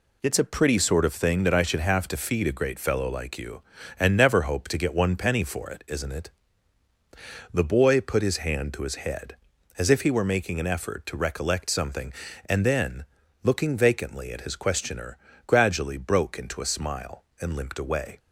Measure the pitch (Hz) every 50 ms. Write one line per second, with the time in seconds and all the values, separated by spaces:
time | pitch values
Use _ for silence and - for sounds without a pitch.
0 | _ _ _ _ - 135 - - 147 - - - 156 143 123 98 - - 95 85
1 | 80 82 - - - 85 85 90 95 90 82 87 87 - - 82 78 98 95 95
2 | 90 - - 76 - - 123 113 104 78 65 - 73 67 60 - - 76 67 65
3 | 65 64 65 64 62 62 - - 58 58 55 - _ _ _ - - - - -
4 | 92 95 98 104 127 135 123 92 78 73 73 69 - - - 78 - 78 73 85
5 | 90 90 90 - - 120 123 120 - - - - - - - - - - 76 69
6 | 69 67 67 76 76 - _ _ _ _ _ _ _ _ _ _ _ _ _ _
7 | _ _ - - - - - - - - - 87 85 78 101 120 131 131 135 135
8 | - - - 107 104 98 90 - 80 82 78 67 69 73 69 - 71 67 - -
9 | - 76 67 - - - - _ _ _ _ _ _ _ _ - 90 90 139 127
10 | - 151 127 113 101 95 95 95 - - 87 82 80 90 90 87 - - - -
11 | - - - 71 82 78 - - - 85 92 90 - - - - 78 71 67 -
12 | 65 65 - - - - - - - - 98 98 98 123 135 135 90 65 62 64
13 | 69 _ _ _ _ _ _ _ - 113 131 - 156 156 139 104 120 120 120 -
14 | - 62 - 67 64 62 60 58 - 71 - - - 98 90 - - - - 62
15 | 58 62 - _ _ - - - _ - 123 120 117 107 85 80 71 69 69 67
16 | 64 - 98 92 78 71 - - 67 - - - 67 - - 78 78 76 71 64
17 | 62 - - - _ _ _ _ 87 85 80 71 67 65 - - 69 67 80 73
18 | - - - _ _ _